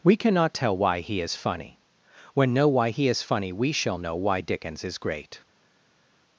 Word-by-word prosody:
We 185 +4 +8
cannot 185 -8 +3
tell 115 -7 +1
why 90 -2 +1
he 95 +1 -4
is 85 - -3
funny. - - -6 0.5
When 130 -3 +3
know 145 +3 +6
why 130 -5 +4
he 135 +4 +1
is 120 - +2
funny 95 -2 -2
we 125 +10 0
shall 90 - 0
know 85 -2 -6
why 95 +1 0
Dickens - - -6
is - - -6
great. - - -7
115 Hz, 190 wpm, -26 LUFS, 90-145 Hz, 0.5 s, We